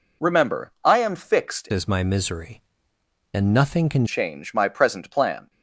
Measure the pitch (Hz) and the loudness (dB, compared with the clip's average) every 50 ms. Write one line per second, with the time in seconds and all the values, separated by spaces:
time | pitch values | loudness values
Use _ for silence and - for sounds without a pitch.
0 | _ _ _ _ 147 175 175 170 147 110 - 60 58 - _ _ - 151 202 240 | _ _ _ _ -4 2 2 2 2 2 -2 -6 -8 -12 _ _ 2 4 4 4
1 | 233 208 185 - - - 220 165 - - - - - - 107 92 90 - 98 92 | 2 -2 -6 -8 -2 0 0 0 0 -2 -12 -12 -6 -4 -4 -2 0 0 0 0
2 | 92 95 98 98 92 - 90 82 82 - - - _ _ _ _ _ _ _ _ | 0 0 0 0 -2 -4 -6 -10 -12 -16 -20 -20 _ _ _ _ _ _ _ _
3 | _ _ _ _ _ _ - 101 98 101 104 127 143 139 - 170 165 151 - 139 | _ _ _ _ _ _ -2 0 2 2 4 2 2 2 0 -2 -2 0 0 0
4 | 120 107 - - 104 82 73 71 78 - - 110 101 98 - - 143 113 107 92 | 0 0 -2 -4 -4 -4 -6 -12 -16 -6 -2 -2 -2 -2 2 2 2 2 2 -4
5 | - - - 143 131 101 71 50 - _ _ _ | -14 -6 -2 -2 0 0 -2 -8 -14 _ _ _